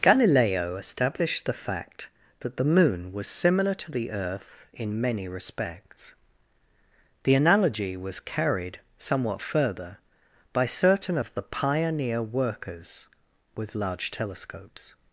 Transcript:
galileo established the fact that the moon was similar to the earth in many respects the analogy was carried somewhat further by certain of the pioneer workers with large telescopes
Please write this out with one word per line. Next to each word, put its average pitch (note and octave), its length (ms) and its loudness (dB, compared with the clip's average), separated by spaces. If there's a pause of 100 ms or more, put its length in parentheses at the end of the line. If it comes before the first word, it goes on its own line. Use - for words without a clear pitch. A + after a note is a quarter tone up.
galileo A#2 760 4
established - 680 -2
the - 80 -2
fact - 560 -8 (300)
that - 180 -6
the C3+ 80 0
moon A#2 480 4
was G2+ 140 -4
similar F#3+ 480 2
to - 160 -12
the A#2+ 180 -4
earth G2 640 -6
in G#2+ 260 -4
many A2+ 280 -2
respects - 880 -10 (1080)
the C3+ 120 6
analogy C3+ 600 4
was F#2 240 -6
carried G2+ 600 -4 (180)
somewhat A#2+ 440 -2
further F#2+ 580 -2 (540)
by B2+ 120 2
certain F#3 540 2
of B2 180 -4
the A#2 80 -2
pioneer C#3+ 800 0
workers G#2+ 880 -6 (480)
with A2 180 -6
large F#2+ 360 -2
telescopes - 840 -10 (180)